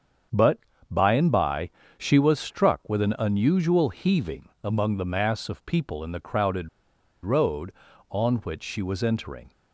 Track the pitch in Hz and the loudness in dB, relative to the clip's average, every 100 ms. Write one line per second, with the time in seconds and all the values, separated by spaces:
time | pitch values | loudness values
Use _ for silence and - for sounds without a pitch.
0 | _ _ _ 104 92 - _ _ - 85 | _ _ _ 4 4 2 _ _ -6 2
1 | 98 120 170 110 76 71 87 _ - _ | 4 4 4 2 2 -2 -6 _ -20 _
2 | - 143 143 151 - - 196 85 - 107 | 2 4 4 0 -4 0 2 2 -2 0
3 | 101 107 107 101 117 185 165 175 143 - | 0 0 0 2 2 2 2 2 0 -2
4 | 175 190 85 71 - _ 104 107 107 98 | 0 0 -2 -8 -14 _ -4 0 0 -2
5 | 90 90 107 113 - 101 - 170 147 76 | -2 0 0 -2 -6 -12 -2 -2 -2 -8
6 | 80 87 - 107 98 92 80 _ _ _ | -8 -10 -4 -2 0 -2 -8 _ _ _
7 | _ _ 92 139 117 73 92 _ - - | _ _ -2 0 0 -2 -10 _ -20 -20
8 | _ 98 120 120 - 80 - - 92 95 | _ -2 0 -2 -4 -8 -8 -6 -4 -2
9 | 117 113 - 64 58 _ _ | -2 -2 -6 -14 -16 _ _